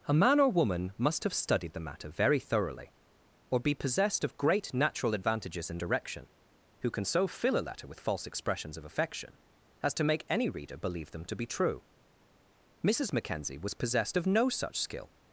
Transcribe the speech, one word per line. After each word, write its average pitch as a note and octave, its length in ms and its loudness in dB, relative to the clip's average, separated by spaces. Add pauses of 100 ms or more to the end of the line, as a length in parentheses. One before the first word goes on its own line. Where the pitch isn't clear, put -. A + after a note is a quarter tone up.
A D3 80 4
man A#3+ 240 6
or C#4 100 6
woman G2 480 2
must D3+ 280 2
have F#3+ 80 0
studied - 400 0
the E2 140 -6
matter D2+ 220 -10
very B2 300 2
thoroughly, F#2+ 520 -2 (600)
or B2+ 80 2
be C#3 160 2
possessed F#3+ 480 2
of C#3 140 -4
great F3 360 0
natural B2+ 400 2
advantages G2 560 -2
in E2+ 80 -4
direction, F2 520 -4 (520)
who B2 100 0
can G#2 140 -2
so F3+ 240 2
fill B3 300 0
a F2 80 -2
letter - 200 -10
with - 140 -14
false G2+ 260 -2
expressions E2+ 520 -4
of D2+ 80 -12
affection, - 500 -4 (460)
as D3 120 0
to D#3 100 0
make D#3 260 2
any A#3+ 180 0
reader C#2+ 300 -8
believe F2 320 -4
them E2 160 -8
to - 100 -6
be A#2 100 -4
true. G#2 380 -2 (1000)
Missus - 300 0
Mackenzie D2+ 460 -4
was F#2 160 -4
possessed A#2 420 0
of E3+ 100 0
no G#3+ 220 4
such - 320 -4
skill. - 340 -8 (180)